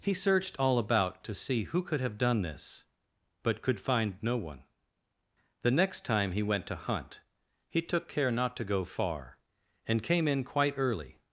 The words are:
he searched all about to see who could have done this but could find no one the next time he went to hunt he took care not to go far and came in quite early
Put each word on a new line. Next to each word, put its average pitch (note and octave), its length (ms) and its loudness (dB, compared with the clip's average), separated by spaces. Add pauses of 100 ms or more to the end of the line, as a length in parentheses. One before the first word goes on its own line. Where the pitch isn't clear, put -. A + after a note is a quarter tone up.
he G3+ 140 0
searched F#3+ 420 2
all C3 220 4
about G#2+ 460 2
to G#2 100 -4
see A#2 300 -2
who F3+ 180 -2
could D#3 160 -2
have A#2+ 180 -4
done A#2+ 240 4
this - 440 -8 (580)
but A2+ 180 0
could A#2+ 180 0
find A2 420 0
no A#2+ 160 0
one D2 260 -8 (1000)
the B2 100 4
next F3+ 340 0
time G2+ 260 2
he G2 100 0
went G#2 260 0
to F2 100 -4
hunt - 420 -6 (500)
he E3 140 -2
took E3+ 260 -4
care C3+ 220 0
not A#2+ 260 0
to A2+ 80 -4
go F#2+ 180 0
far D#2+ 560 -4 (480)
and A2+ 140 2
came E3+ 260 0
in C#3 160 0
quite C#3+ 340 0
early G2 420 -2 (140)